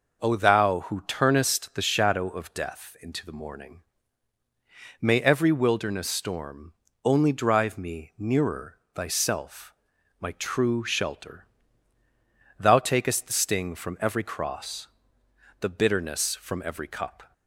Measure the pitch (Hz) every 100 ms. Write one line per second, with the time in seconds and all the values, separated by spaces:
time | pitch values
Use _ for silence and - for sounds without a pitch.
0 | _ _ 113 113 101 104 104 90 - 98
1 | - - 131 135 131 - - - - -
2 | 104 95 92 90 85 - 71 - - -
3 | 85 82 - 76 76 71 69 80 _ _
4 | _ _ _ _ _ _ _ - - -
5 | 113 117 127 143 160 147 123 117 110 98
6 | 85 - - 85 71 71 76 _ _ _
7 | 120 139 151 135 117 110 110 104 87 82
8 | 78 - 107 135 139 69 73 _ _ -
9 | 85 - - 90 71 - - _ _ _
10 | _ _ 90 - - - 123 117 113 -
11 | 90 73 78 82 _ _ _ _ _ _
12 | _ _ _ _ _ - 107 127 - 127
13 | 127 - - - - 98 90 82 87 87
14 | 110 117 - - 73 65 - - - _
15 | _ _ _ _ _ _ 101 90 107 98
16 | 82 73 - - - 90 82 78 73 -
17 | 73 - - _